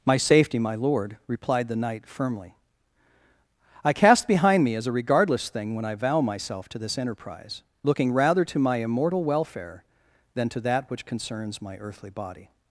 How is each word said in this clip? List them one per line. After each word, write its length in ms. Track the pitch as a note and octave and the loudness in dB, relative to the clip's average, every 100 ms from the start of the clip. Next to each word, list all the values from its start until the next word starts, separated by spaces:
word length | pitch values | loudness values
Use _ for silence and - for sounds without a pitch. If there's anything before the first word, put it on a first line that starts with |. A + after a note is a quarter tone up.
"My 120 | - C3 | 4 2
safety, 420 | - D3+ D3 A#2 | 6 6 6 0
my 160 | A2+ | -2
lord," 420 | A2 C3+ C3+ G2+ A2 - | -2 0 -2 -4 -12 -8
replied 400 | A#2+ - B2 A#2+ | -6 -2 -2 -2
the 80 | |
knight 320 | A2+ A#2 A2 - | -4 -4 -6 -14
firmly, 480 | - C3 A2 F2 _ _ _ _ _ _ _ _ _ _ _ _ - | -6 -6 -6 -12 _ _ _ _ _ _ _ _ _ _ _ _ -4
"I 100 | D3+ | -2
cast 340 | C#3+ G#3 A#3+ - | 6 6 6 4
behind 360 | F#3 G3 F#3+ | 4 4 4
me 120 | B2+ | 2
as 120 | A2+ A#2+ | 0 -2
a 40 | |
regardless 580 | A#2+ A#2+ D3 G3 B2 - | -4 2 2 4 0 -2
thing 240 | A2+ G#2+ | -8 -6
when 100 | A2+ | -6
I 100 | A2 | -6
vow 260 | G#2+ B2+ D#3 | -4 -2 0
myself 480 | B2 G2+ - F#2+ - | 0 -4 -8 -12 -12
to 100 | A2+ | -10
this 180 | G#2+ - | -8 -6
enterprise, 680 | B2 G#2+ - E2+ - - _ _ | -6 -8 -14 -16 -16 -18 _ _
looking 280 | C#3+ C#3+ B2+ | 0 2 2
rather 340 | B2+ D3 F#3 | 4 4 2
to 140 | E3+ D3+ | 0 0
my 180 | C3 B2 | 0 0
immortal 460 | A2+ A#2 D#3+ F#3 | -2 -2 -2 -2
welfare 600 | D#3 D3 D#3+ - E2+ F2 _ _ _ _ _ | -2 -2 -4 -8 -14 -16 _ _ _ _ _
than 140 | - A#2 | -4 -4
to 120 | B2 | -2
that 280 | A#2+ B2+ C3+ | -2 -2 -2
which 160 | B2 | -12
concerns 560 | - A#2 - A2 A2 G#2+ | -8 -8 -8 -8 -10 -10
my 160 | G2+ F#2+ | -12 -12
earthly 320 | G#2 G2+ G2 | -14 -14 -14
body." 420 | G2 F#2+ F#2 F#2+ _ _ | -10 -10 -12 -20 _ _